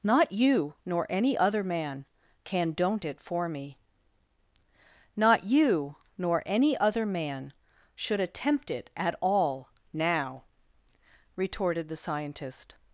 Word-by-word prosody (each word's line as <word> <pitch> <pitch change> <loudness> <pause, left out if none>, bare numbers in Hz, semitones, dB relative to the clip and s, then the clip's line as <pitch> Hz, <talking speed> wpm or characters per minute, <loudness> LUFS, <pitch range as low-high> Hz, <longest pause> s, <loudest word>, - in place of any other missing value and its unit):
"Not 255 +10 +5
you, 220 - +3
nor 170 -2 -1
any 235 +8 +2
other 205 +3 +3
man, 155 -7 -4 0.4
can 175 -4 -1
don't 180 +4 0
it 145 -3 -6
for 175 0 -3
me." 140 -3 -9 1.4
"Not 220 -2 +6
you, 195 - +3 0.2
nor 170 -2 +1
any 265 +7 +3
other 215 +2 +2
man, 145 -8 -4 0.4
should 210 -2 -1
attempt 275 +10 -1
it - - -6
at 170 -2 -1
all, 160 -9 +1 0.2
now," 155 -5 -1 0.9
retorted 180 -4 -2
the 160 - -6
scientist. 150 -4 -8
175 Hz, 120 wpm, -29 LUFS, 150-210 Hz, 1.4 s, Not